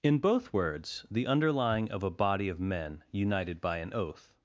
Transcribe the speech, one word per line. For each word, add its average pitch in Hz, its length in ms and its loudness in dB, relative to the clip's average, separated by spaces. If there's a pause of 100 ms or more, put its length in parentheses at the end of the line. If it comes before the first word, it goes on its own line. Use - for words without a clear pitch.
In 147 140 6
both 214 380 2
words 78 560 -2
the 117 160 0
underlying 127 640 2
of 98 120 -4
a 98 80 0
body 98 380 2
of 85 100 -4
men 82 520 -4
united 95 520 -2
by 85 160 0
an 82 140 -8
oath. 90 400 -6 (100)